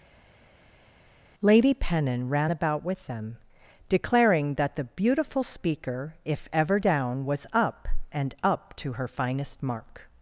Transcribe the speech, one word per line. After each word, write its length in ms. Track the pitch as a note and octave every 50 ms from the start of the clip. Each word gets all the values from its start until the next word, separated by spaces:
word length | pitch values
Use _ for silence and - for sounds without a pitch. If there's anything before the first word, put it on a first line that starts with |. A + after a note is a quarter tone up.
| _ _ _ _ _ _ _ _ _ _ _ _ _ - _ _ _ _ _ _ _ _ _ _ _ _ _ _ -
Lady 320 | G#3 G#3+ A3+ A#3 C#4 C4+
Pennon 540 | - - - F3 D#3+ D3 C3 B2 B2 B2+ B2+
ran 220 | C#3+ C#3+ D3+ D#3+
about 360 | E3+ D3+ F3 D#3 D3+ D3 D3
with 220 | F3 F#3+ - -
them, 280 | - A#2+ A2 A2 A2 A#2 - - _ - _ - - - _ - -
declaring 640 | F#3+ F3+ - - B3 A#3+ A#3+ A3 F#3 D#3 D3 C#3+ C#3+
that 240 | - D3 C#3+ -
the 80 | - B2+
beautiful 580 | B2 _ - F#3+ A#3 C4+ D#4 D4+ - - C4+ B3+
speaker, 720 | - - - - E3+ D3+ - - C3+ B2 B2+ C#3 D#3 D#3+ - _
if 240 | - D3 - - - -
ever 260 | D#3+ D#3 D3+ G3
down, 480 | G#3 G3 G3+ D#3+ C#3+ C3 B2 B2 C3+ C3+
was 220 | C3+ C#3+ D3 - - -
up, 340 | A3+ A3 C3+ - - _ - - - - -
and 220 | - D3 C#3 C3+ - _
up 340 | - G3 E3+ - - _ -
to 160 | - - C#3
her 160 | A#2+ A2+ C3 A#2
finest 540 | - - C3 B2+ B2+ C#3 C#3+ - - -
mark. 460 | - C3 A#2+ A2 - - - - - - _ -